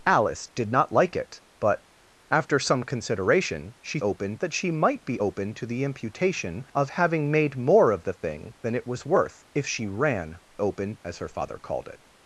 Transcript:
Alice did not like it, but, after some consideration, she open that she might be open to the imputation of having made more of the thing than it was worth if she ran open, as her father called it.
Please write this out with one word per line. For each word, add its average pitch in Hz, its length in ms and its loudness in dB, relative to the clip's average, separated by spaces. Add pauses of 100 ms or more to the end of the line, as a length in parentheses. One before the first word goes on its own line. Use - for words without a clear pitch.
Alice 113 420 2
did 110 240 -4
not 135 200 2
like 175 240 4
it, - 260 -6 (180)
but, 104 260 2 (460)
after 151 260 2
some 127 260 0
consideration, 107 960 0
she - 200 -6
open 101 400 -2
that 170 120 -4
she 180 180 -2
might 185 340 0
be 123 160 -4
open 101 380 -2
to 123 100 -8
the 120 180 -4
imputation 131 920 -4
of 139 160 0
having 160 400 2
made 151 280 2
more 143 340 6
of 90 120 -2
the 95 100 -2
thing 82 480 -8
than 117 120 -2
it 123 120 -4
was 120 180 -8
worth - 400 0 (100)
if 143 120 -2
she - 200 -6
ran 98 540 -2 (180)
open, 101 440 -2
as 87 140 -8
her 85 100 -8
father - 300 -8
called - 300 -8
it. - 120 -18 (260)